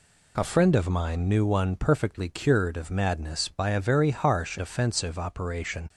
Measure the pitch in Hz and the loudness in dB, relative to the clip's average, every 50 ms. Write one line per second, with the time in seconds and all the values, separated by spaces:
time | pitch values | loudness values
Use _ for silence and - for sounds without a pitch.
0 | _ _ _ _ _ _ _ - 101 - - 165 175 185 160 110 80 90 90 87 | _ _ _ _ _ _ _ -4 -4 0 2 4 4 6 4 4 2 2 0 0
1 | 82 82 82 85 87 92 104 107 104 104 101 95 92 92 92 - - - 151 - | 0 0 -2 0 0 2 2 2 2 2 2 2 2 0 0 0 2 2 2 2
2 | - 104 - - 95 87 _ - - 147 139 107 92 85 80 85 80 80 90 95 | 0 -4 -4 -6 -8 -8 _ -2 2 2 4 4 2 0 -4 -6 -8 -4 -2 0
3 | 98 92 85 80 78 78 78 - - - - - 98 104 104 101 98 117 131 147 | 0 0 0 -2 -4 -6 -4 -6 -6 -6 -4 -4 -2 0 0 0 0 2 2 2
4 | 151 151 131 - - 151 113 87 85 - - - 90 - - - 123 120 - - | 2 2 0 0 2 2 2 2 -2 -6 -6 -8 -8 -6 -2 -2 0 0 0 -2
5 | - 85 82 87 85 87 - - 90 87 87 85 82 - - 82 82 82 _ | -4 -4 -6 -6 -8 -8 -6 -6 -6 -4 -4 -4 -6 -6 -8 -8 -10 -10 _